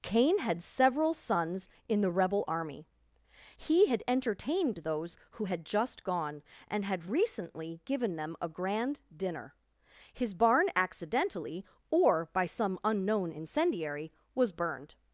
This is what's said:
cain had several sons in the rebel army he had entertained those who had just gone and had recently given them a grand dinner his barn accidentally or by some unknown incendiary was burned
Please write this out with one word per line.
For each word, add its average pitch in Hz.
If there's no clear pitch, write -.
cain 269
had 190
several 277
sons 180
in 208
the 190
rebel 185
army 160
he 349
had 247
entertained 254
those 160
who -
had 170
just -
gone 156
and 208
had 185
recently 170
given 240
them 156
a -
grand 208
dinner 151
his 214
barn 233
accidentally 185
or 214
by 185
some 190
unknown 202
incendiary 160
was 247
burned 160